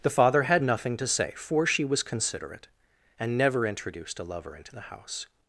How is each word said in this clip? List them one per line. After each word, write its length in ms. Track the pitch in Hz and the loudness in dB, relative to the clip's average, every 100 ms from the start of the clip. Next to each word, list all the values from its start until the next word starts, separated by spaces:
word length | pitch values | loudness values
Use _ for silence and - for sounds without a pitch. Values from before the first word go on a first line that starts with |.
The 60 | 143 | 2
father 340 | - 127 147 | 6 6 6
had 200 | 135 175 | 4 2
nothing 340 | 135 113 123 117 | 4 0 -2 -4
to 100 | 127 | -2
say, 260 | - 78 - | 0 -2 -4
for 300 | - 156 165 | 0 2 2
she 180 | - | 0
was 200 | 139 139 | 0 -2
considerate, 640 | - - - - 71 - - _ _ _ _ _ | -2 -4 -4 -4 -10 -14 -18 _ _ _ _ _
and 180 | 117 120 | -2 2
never 280 | 135 127 110 | 4 4 0
introduced 520 | 101 - 85 82 - | -2 -8 -10 -10 -10
a 40 | |
lover 320 | 87 87 80 76 | -8 -8 -10 -16
into 180 | 78 | -16
the 140 | 120 - | -16 -14
house. 380 | - - - - _ | -16 -12 -12 -12 _